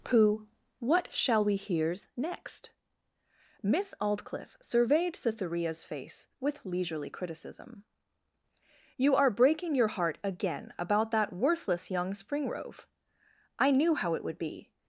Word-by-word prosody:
'Pooh 215 -2 +4 0.3
what 315 +9 +2
shall 220 -4 +4
we 205 -1 +3
hears 175 -2 -1
next?' 315 +8 -5 0.9
Miss 330 - +1
Aldclyffe 210 - -3
surveyed 305 - +3
Cytherea's 170 -7 -2
face - - -7
with 290 0 -3
leisurely 175 -5 -3
criticism. 190 +6 -9 1.1
'You 275 +1 +4
are 275 -2 +6
breaking 295 - +3
your 235 -4 +5
heart 175 -6 -1
again 190 -2 -3
about 210 +5 +1
that 215 -3 +1
worthless 190 - +1
young 185 +1 -1
Springrove. 255 +7 -4 0.7
I 275 +1 +5
knew 310 +4 +5
how 170 - 0
it - - -3
would 160 - -5
be. 160 -3 -7
215 Hz, 125 wpm, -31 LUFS, 180-275 Hz, 1.1 s, are